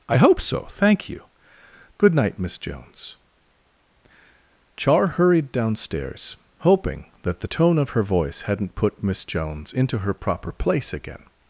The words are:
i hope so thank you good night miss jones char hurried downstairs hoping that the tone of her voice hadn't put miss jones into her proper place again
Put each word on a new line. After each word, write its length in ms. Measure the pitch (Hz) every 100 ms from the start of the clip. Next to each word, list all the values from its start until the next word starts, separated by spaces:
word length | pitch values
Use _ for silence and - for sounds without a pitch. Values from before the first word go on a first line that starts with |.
| -
i 80 | 123
hope 240 | 240 359
so 260 | - - -
thank 400 | - 202 208 -
you 160 | - - _ _ _ - - - -
good 160 | 202
night 260 | 160 104 -
miss 180 | 90 -
jones 600 | - 67 62 - - - _ _ _ _ _ _ _ _ _ _ _ _ _ _ _ -
char 300 | - 165 196
hurried 440 | 151 180 170 139
downstairs 880 | 123 113 107 - 78 67 - - - _ _
hoping 520 | 170 190 78 67 - _
that 180 | 90 87
the 60 |
tone 340 | - - 170 165
of 120 | 139
her 120 | 120
voice 400 | 98 92 73 -
hadn't 340 | - 101 98 -
put 260 | 104 -
miss 220 | 98 92
jones 480 | - 85 78 76 76
into 280 | 123 131 113
her 140 | 101
proper 380 | 95 - 87 175
place 400 | - 180 151 -
again 320 | 76 - - - _